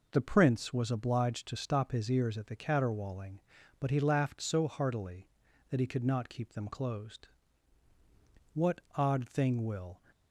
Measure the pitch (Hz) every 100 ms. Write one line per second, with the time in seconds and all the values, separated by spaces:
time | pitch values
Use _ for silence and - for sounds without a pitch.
0 | _ 147 - 208 156 113 - 123 113 117
1 | 120 123 123 117 - 123 - 143 127 120
2 | 107 127 117 107 104 110 - 147 127 107
3 | 98 95 95 98 _ - - _ 131 143
4 | 147 147 143 - - 160 156 - 135 117
5 | 92 90 - _ _ _ _ 135 131 135
6 | 123 131 117 - 113 - 104 - 127 107
7 | 107 - - _ _ _ _ _ _ _
8 | _ - _ - _ 151 175 - _ -
9 | 139 135 120 - 131 120 113 101 90 90
10 | _ _ _